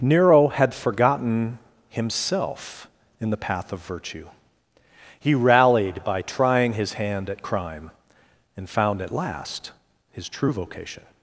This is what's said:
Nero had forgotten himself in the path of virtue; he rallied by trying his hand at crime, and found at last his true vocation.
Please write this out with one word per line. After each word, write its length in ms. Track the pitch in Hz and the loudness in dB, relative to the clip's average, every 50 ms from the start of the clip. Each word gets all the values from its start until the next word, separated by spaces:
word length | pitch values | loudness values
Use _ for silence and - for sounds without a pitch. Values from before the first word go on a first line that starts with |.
Nero 460 | 123 131 156 170 185 180 165 147 147 | 2 4 4 6 6 8 8 8 6
had 260 | 143 - - 135 123 - | 4 4 2 2 2 0
forgotten 840 | - - 123 104 98 120 127 143 139 127 117 113 113 113 113 123 117 _ _ _ _ _ | -4 -4 -4 2 4 4 4 4 2 -2 -2 0 0 -2 -4 -6 -10 _ _ _ _ _
himself 1000 | _ - - 113 113 - - - - 180 196 113 76 - - - - - - - - _ _ _ _ _ _ | _ -8 -6 -6 -4 -4 -6 -4 -4 -4 -4 -4 -4 -6 -12 -14 -18 -18 -20 -20 -20 _ _ _ _ _ _
in 100 | 113 110 | -4 -4
the 80 | 107 | -4
path 340 | - - - 98 92 90 - | -4 -4 -6 -6 -6 -6 -10
of 80 | 101 90 | -12 -12
virtue; 480 | - - 90 82 - - - 80 - - - _ _ _ _ _ _ _ _ _ _ _ _ _ - - - _ | -10 -12 -12 -10 -12 -14 -14 -14 -18 -18 -20 _ _ _ _ _ _ _ _ _ _ _ _ _ -20 -20 -20 _
he 160 | - 143 151 | 0 2 2
rallied 680 | 131 120 123 120 123 127 127 123 113 101 95 85 87 - | 4 6 6 8 8 8 6 6 4 2 0 -4 -6 -6
by 200 | 104 95 92 90 | -4 -4 -4 -6
trying 500 | - - - 131 127 127 123 123 120 110 | -8 -2 0 2 2 2 2 0 0 -2
his 200 | 107 104 95 - | -4 -6 -6 -4
hand 360 | - 107 104 101 98 98 95 | -6 -6 -4 -4 -6 -6 -8
at 140 | 98 - | -10 -12
crime, 500 | - - 113 98 90 82 80 78 80 80 _ _ _ _ _ _ _ _ _ _ _ _ _ | -6 -6 -4 -4 -4 -8 -12 -14 -16 -18 _ _ _ _ _ _ _ _ _ _ _ _ _
and 120 | 101 95 - | -16 -14 -4
found 320 | - 113 107 107 101 95 | -2 0 0 0 0 -4
at 100 | 92 - | -6 -8
last 640 | 110 139 180 143 85 73 - - - - - - - _ _ _ _ _ _ _ | -6 -6 -6 -6 -8 -10 -12 -12 -14 -14 -16 -18 -20 _ _ _ _ _ _ _
his 180 | _ 92 85 - | _ -16 -14 -14
true 240 | - - 139 139 | -8 -4 -4 -2
vocation. 500 | 135 101 87 82 - 82 82 - - - - _ _ _ | -2 -4 -8 -10 -12 -16 -14 -14 -16 -18 -20 _ _ _